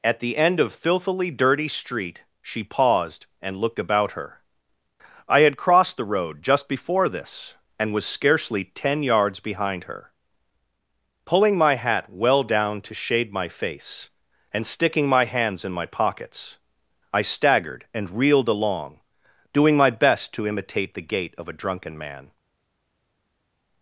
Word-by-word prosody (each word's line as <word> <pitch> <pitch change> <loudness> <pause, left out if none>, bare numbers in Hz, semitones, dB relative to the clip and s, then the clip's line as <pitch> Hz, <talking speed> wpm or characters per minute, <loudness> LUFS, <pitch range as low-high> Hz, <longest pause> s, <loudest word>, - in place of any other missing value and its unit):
At 115 0 +1
the 120 0 -3
end 165 +3 +3
of - - +1
filthily 180 -1 -1
dirty 135 +5 +3
street 110 - -6 0.2
she - - -8
paused - - 0
and 95 0 -7
looked 115 +3 -3
about 105 -1 0
her. - - -12 0.9
I 140 - +7
had 150 -2 +6
crossed 180 0 +5
the - - -5
road 85 -8 -4
just 140 - +2
before 175 +8 0
this, - - -10 0.3
and 110 -1 -1
was 105 -1 -2
scarcely 100 - +1
ten 145 +8 -3
yards 105 -6 +2
behind 100 -3 -5
her. - - -14 1.1
Pulling 200 +4 +4
my 155 -5 +5
hat 120 -1 -1
well 125 +8 +3
down 105 -5 -1
to 110 +2 -14
shade 115 -1 -1
my 95 -3 -4
face, - - -9 0.4
and 105 +2 -3
sticking 160 +2 +1
my 130 -2 +5
hands 115 -6 -2
in 95 - -6
my 85 -1 -5
pockets, - - -5 0.6
I - - +3
staggered - - +1
and 105 -5 -6
reeled 135 +6 +3
along, 105 -2 -2 0.5
doing 150 +1 +5
my 135 -2 +6
best 115 - +2
to 110 -2 -4
imitate 100 -3 -4
the - - -8
gait - - -5
of - - -13
a - - -9
drunken 95 -4 -7
man. 75 -2 -13
115 Hz, 150 wpm, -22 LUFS, 100-145 Hz, 1.1 s, I